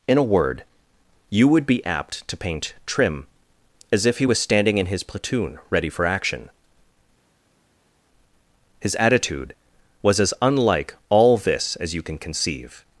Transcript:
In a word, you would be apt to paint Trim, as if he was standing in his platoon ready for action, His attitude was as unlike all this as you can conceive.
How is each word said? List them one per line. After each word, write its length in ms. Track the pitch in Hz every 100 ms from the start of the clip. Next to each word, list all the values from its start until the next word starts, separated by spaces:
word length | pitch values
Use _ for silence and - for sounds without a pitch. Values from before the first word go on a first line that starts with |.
| -
In 100 | 135
a 60 |
word, 400 | 127 98 67 65 - _ _ _ _ _ _
you 180 | 101 135
would 180 | 160
be 200 | 139 123
apt 420 | 87 80 - - -
to 100 | -
paint 360 | 92 78 - -
Trim, 420 | - - 113 73 71 _ _ _ _ _ _
as 140 | 107
if 120 | 117 120
he 80 |
was 160 | 135 110
standing 400 | - 104 104 104
in 80 | 92
his 160 | 95
platoon 560 | - 98 - 127 87 - _
ready 200 | 90 78
for 160 | - 87
action, 440 | 98 - 60 - _ _ _ _ _ _ _ _ _ _ _ _ _ _ _ _ _ _ _ _ _ _ _
His 180 | 101
attitude 580 | - 117 123 - 71 65 - _ _ _ _
was 180 | 104 98
as 140 | 98 -
unlike 540 | 127 139 113 82 69 - _
all 280 | 104 120 117
this 400 | 113 76 - -
as 160 | 85
you 80 | 82
can 160 | 82 78
conceive. 680 | - 82 - 67 62 - _ _